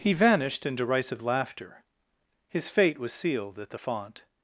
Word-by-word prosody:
He 205 - +3
vanished 170 - +4
in 140 -3 -2
derisive 130 0 -1
laughter. 125 +2 -4 0.7
His 175 - -2
fate 180 -7 +4
was 120 -2 -3
sealed 100 - -1
at 105 - -12
the - - -11
font. 105 -1 -8
130 Hz, 160 wpm, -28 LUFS, 120-165 Hz, 0.7 s, vanished